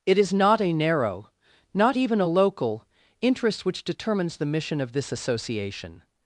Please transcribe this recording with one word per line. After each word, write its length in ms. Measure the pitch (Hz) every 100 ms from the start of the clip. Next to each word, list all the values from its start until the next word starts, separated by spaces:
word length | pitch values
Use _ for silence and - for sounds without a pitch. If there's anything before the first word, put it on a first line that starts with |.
It 120 | - 190
is 160 | 196
not 280 | 196 196 214
a 120 | 190
narrow, 560 | 160 156 160 113 92 107 _ _ _ _
not 220 | 185 226
even 240 | 254 254 220
a 60 |
local, 600 | 175 175 196 196 120 110 _ _ _ _
interest 440 | 240 254 226 -
which 180 | 190 180
determines 540 | - 165 - 202 175 -
the 80 |
mission 360 | 147 156 - 151
of 120 | 127
this 180 | 139 -
Association. 880 | 123 - 117 - 110 101 - 85 82 _ _